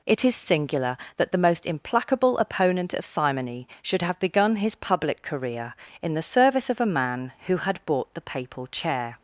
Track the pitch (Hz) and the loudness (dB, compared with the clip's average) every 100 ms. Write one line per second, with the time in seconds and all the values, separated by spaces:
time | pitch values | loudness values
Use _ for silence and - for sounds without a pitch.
0 | - - 254 - - 160 147 143 127 131 | 0 2 2 2 0 0 2 0 0 -4
1 | - - - 180 175 170 - 156 - 233 | -10 -4 0 4 4 4 -2 -6 0 0
2 | - 262 254 247 - - 185 180 180 - | 2 2 4 2 -2 2 2 2 -2 -4
3 | - - 147 135 123 120 127 - - 185 | -4 0 0 0 -4 -8 -14 -12 -4 -2
4 | 175 180 185 202 208 220 214 - - 180 | -2 -2 0 2 2 2 -2 -4 -2 0
5 | 151 - - 143 127 117 117 - - - | 0 -4 -6 -6 -4 -6 -10 -12 -20 -8
6 | 170 156 - 254 262 254 - 233 226 156 | -4 -4 0 4 4 4 -2 -2 0 0
7 | 127 123 127 - - 180 190 185 - 139 | -2 -4 -8 -12 -4 -2 -2 -4 -2 -2
8 | - - - 135 127 - 127 - 165 131 | -2 -10 -8 -8 -8 -12 -10 -4 -2 -2
9 | 120 113 | -4 -8